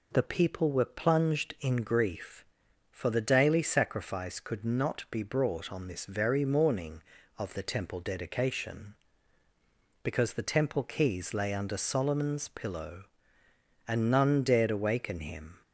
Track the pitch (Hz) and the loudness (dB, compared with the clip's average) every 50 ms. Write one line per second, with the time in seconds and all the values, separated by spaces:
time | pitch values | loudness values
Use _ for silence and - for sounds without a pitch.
0 | _ _ - 127 120 - - - 175 165 - - 165 151 139 131 117 - _ - | _ _ 0 0 0 0 2 2 2 2 2 0 0 2 4 2 2 0 _ 0
1 | - 170 160 160 165 160 156 143 - _ - - - 135 127 123 110 104 113 117 | 2 4 4 6 4 2 0 0 -4 _ -8 -6 -2 0 0 0 0 2 2 2
2 | 113 95 82 - - - - - - _ _ _ _ _ _ _ _ _ _ - | 2 2 -2 -8 -12 -16 -18 -20 -20 _ _ _ _ _ _ _ _ _ _ -2
3 | - 123 110 117 110 117 135 131 139 151 160 170 151 - - 143 117 - - 101 | -2 0 0 2 4 6 6 6 6 6 4 2 0 2 2 2 0 2 -2 -8
4 | - - - 92 90 92 - - _ - 117 101 107 113 117 127 135 156 - - | -6 -4 -6 -6 -6 -6 -8 -10 _ -6 -6 -4 -2 -2 0 0 0 -2 -2 -6
5 | - _ - 113 104 101 - 131 135 113 87 80 82 - 101 92 92 92 85 - | -10 _ -6 -6 -6 -2 0 0 0 0 -2 -4 -6 -8 -10 -8 -8 -8 -10 -10
6 | - - 98 104 107 117 131 143 143 135 139 147 160 156 120 92 85 78 78 80 | -12 -8 -2 0 0 2 2 2 2 2 4 4 4 4 2 0 -4 -8 -10 -12
7 | _ _ - - - _ _ - 104 - - 98 95 - - 117 90 - - 90 | _ _ -20 -20 -20 _ _ -8 -8 -6 -6 -8 -6 -4 -4 -4 -4 -4 -6 -6
8 | 87 104 95 90 87 82 - - 123 131 - - - - - - 98 101 104 _ | -4 -4 -6 -6 -6 -6 -2 -2 -2 0 -2 -4 -8 -8 -10 -12 -14 -16 -18 _
9 | _ _ _ _ _ _ _ _ _ _ _ _ _ _ _ _ _ _ _ _ | _ _ _ _ _ _ _ _ _ _ _ _ _ _ _ _ _ _ _ _
10 | _ 127 - - 120 - - - 107 - - 156 151 139 - 147 123 - - - | _ -2 0 0 0 0 -2 -8 -8 0 2 2 0 2 -2 -4 -4 -4 0 0
11 | 156 127 95 90 90 - - 104 101 101 101 101 101 95 101 95 - - - 135 | 0 2 2 -2 -6 -6 -4 -2 -2 -2 -2 -2 -4 -4 -4 -6 -6 -2 -2 0
12 | 135 143 143 147 147 147 147 143 - - _ - - 107 90 80 78 82 85 95 | 0 0 0 0 0 -2 -2 -4 -6 -10 _ -8 -8 -6 -6 -6 -8 -8 -12 -14
13 | 98 _ _ _ _ _ _ _ _ _ _ _ _ _ _ _ _ - 117 117 | -18 _ _ _ _ _ _ _ _ _ _ _ _ _ _ _ _ -2 0 2
14 | 113 113 127 135 139 139 143 143 127 123 123 117 113 107 110 101 104 104 113 123 | 2 4 4 4 6 6 4 4 4 4 6 6 6 2 0 0 0 0 0 0
15 | - - 95 82 76 80 85 78 78 78 90 - _ _ | -2 -6 -6 -6 -6 -8 -8 -10 -12 -16 -20 -20 _ _